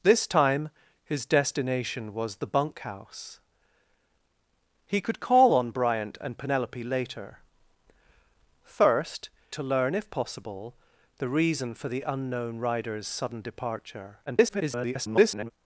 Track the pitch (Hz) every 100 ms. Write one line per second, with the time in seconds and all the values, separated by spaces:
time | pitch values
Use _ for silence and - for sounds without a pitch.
0 | 185 226 - 165 139 139 156 _ _ _
1 | _ 143 - 147 139 - 127 127 120 131
2 | 107 104 113 101 135 139 151 - 117 98
3 | - - - - _ _ _ _ _ _
4 | _ _ _ _ _ _ _ _ _ 202
5 | - - - 254 254 139 120 127 123 113
6 | 104 - 135 - 127 135 120 123 120 131
7 | 123 - 101 - _ _ _ _ _ _
8 | _ _ _ _ _ _ _ - 165 120
9 | 165 - - _ _ - 135 131 131 190
10 | - 151 120 - 107 95 113 _ _ _
11 | _ _ 131 143 165 147 123 113 131 127
12 | 139 135 131 123 120 113 120 117 113 107
13 | 101 - 123 117 110 - 123 110 - 113
14 | 98 107 - 123 240 202 156 120 123 131
15 | 107 113 220 208 226 _